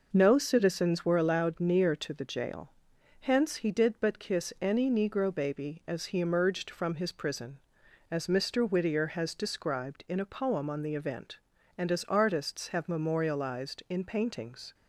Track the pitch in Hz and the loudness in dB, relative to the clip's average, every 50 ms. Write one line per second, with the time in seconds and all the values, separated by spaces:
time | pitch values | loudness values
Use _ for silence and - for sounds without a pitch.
0 | _ _ - 190 190 196 247 285 - - - 247 190 190 180 - 180 175 170 175 | _ _ 4 6 8 8 8 6 4 2 2 4 4 4 2 2 0 0 0 0
1 | - 170 170 170 160 160 160 165 165 170 160 - 175 175 175 185 185 170 151 - | 2 2 2 4 4 2 2 2 0 0 -2 0 0 2 4 4 4 4 2 0
2 | - - 147 - 139 - - 127 120 - - 80 - - _ _ _ _ _ _ | -4 -10 -6 -8 -8 -6 -4 -6 -4 -4 -6 -10 -12 -14 _ _ _ _ _ _
3 | _ _ _ - - - 262 269 311 302 - - - 214 180 - 226 233 220 _ | _ _ _ -8 0 2 4 4 4 2 -2 -4 -4 -2 2 4 2 2 2 _
4 | - 214 208 - - - 196 175 - - - - 185 196 208 240 254 269 247 214 | 0 0 0 -2 -4 -2 0 0 0 -4 -8 -4 -2 0 2 2 2 2 2 2
5 | 214 208 - 202 196 190 185 - 143 143 143 - 139 147 156 165 _ - 170 165 | 2 0 0 0 0 0 0 -2 -2 -2 -4 -4 -6 -8 -8 -10 _ -6 -6 -6
6 | - - - 180 175 175 170 175 180 190 185 - - - - - 180 165 170 147 | -6 -4 -2 0 0 2 2 2 2 2 0 -2 -10 -10 -6 -4 -4 -4 -2 -4
7 | 180 165 - - - 151 135 - 120 120 139 135 _ _ _ _ _ - - _ | -6 -6 -6 -6 -6 -4 -4 -4 -10 -12 -14 -18 _ _ _ _ _ -20 -20 _
8 | _ _ 165 165 - - 180 190 190 - - 247 240 208 190 180 170 170 151 151 | _ _ -4 -4 0 2 2 2 2 0 0 0 2 2 2 2 2 2 2 0
9 | 156 156 - 175 165 160 - - 208 - - - - 160 139 127 127 139 139 - | 0 0 -2 -4 -4 -4 -4 -6 -6 -6 -6 -4 -4 -2 -2 -2 -4 -8 -12 -14
10 | - - 175 190 196 _ - - 269 262 226 147 139 147 147 151 147 151 151 147 | -8 -6 -4 -4 -4 _ -6 -4 -2 0 0 0 -2 -2 -4 -4 -4 -2 -4 -2
11 | 147 147 127 - - - - - _ _ _ _ _ _ _ - 180 170 175 175 | -4 -4 -6 -6 -10 -16 -20 -20 _ _ _ _ _ _ _ -4 0 0 0 0
12 | - - 185 202 220 220 180 147 143 - - - - - - 175 160 - 170 156 | 0 0 4 4 4 4 2 0 -2 -4 -10 -10 -10 -4 -4 -4 -4 -2 -4 -2
13 | 156 160 160 160 160 160 147 143 139 131 123 123 135 139 - - - _ 185 180 | 0 0 0 0 0 0 0 -2 -2 -4 -4 -6 -8 -8 -12 -16 -10 _ -6 -6
14 | 185 - - 214 220 240 - - 110 117 127 - - - - _ _ | -6 -4 -2 -2 -2 -2 -4 -8 -10 -10 -12 -16 -18 -18 -20 _ _